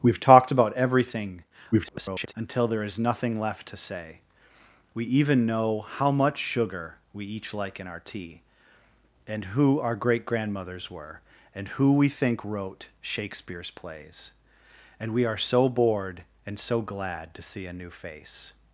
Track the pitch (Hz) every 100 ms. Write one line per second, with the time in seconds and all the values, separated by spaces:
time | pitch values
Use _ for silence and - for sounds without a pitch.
0 | 123 - - 131 - 127 110 127 127 127
1 | 120 113 101 90 - _ - 110 - -
2 | - 95 - - 113 127 117 110 107 101
3 | 117 117 120 110 110 101 - - - 92
4 | 80 82 _ _ _ _ - _ _ 113
5 | 117 131 147 135 113 113 113 110 - -
6 | 139 139 139 147 - 123 107 90 80 -
7 | _ 101 101 107 - 104 98 - 92 85
8 | - 107 85 80 _ _ _ _ _ _
9 | _ _ - 107 95 113 143 143 120 110
10 | 120 117 104 117 107 98 90 90 - 87
11 | 76 80 _ _ _ 98 101 - 139 143
12 | 143 - 127 117 104 104 95 - - _
13 | - - 104 - - 87 85 - 87 78
14 | 76 - - _ _ _ _ - - _
15 | 113 117 117 107 - 123 131 120 120 104
16 | 95 87 - _ - 101 - 117 107 98
17 | 95 85 80 80 - 104 90 90 87 -
18 | 87 76 71 - - _ _